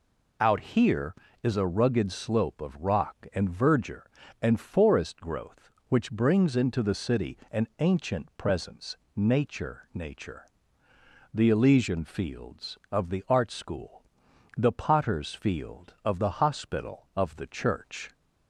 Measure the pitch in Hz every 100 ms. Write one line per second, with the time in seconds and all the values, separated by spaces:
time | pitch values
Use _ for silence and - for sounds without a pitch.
0 | _ _ _ _ 113 101 - - 233 80
1 | 69 - _ _ 120 104 92 90 127 117
2 | 98 - - 110 82 - 73 71 92 101
3 | 76 - - - 98 87 135 147 - 65
4 | - _ - - 113 113 - - 214 127
5 | 80 - 82 73 57 _ _ _ _ 123
6 | - 107 123 196 175 123 127 127 104 95
7 | - 117 71 - - 107 113 - 165 185
8 | - 82 - - 123 90 - 58 - -
9 | _ - 104 135 143 - 69 60 _ -
10 | 78 69 - - - _ _ _ _ _
11 | _ - _ 107 113 107 131 135 107 82
12 | 80 - 82 62 60 - - - _ 101
13 | 87 95 - 127 117 - - 71 58 -
14 | _ _ _ _ _ - 117 - - 156
15 | 135 82 73 - 107 82 58 55 - _
16 | 110 90 101 - 151 - - 78 58 -
17 | _ - 92 - 69 - 123 - - -
18 | - _ _ _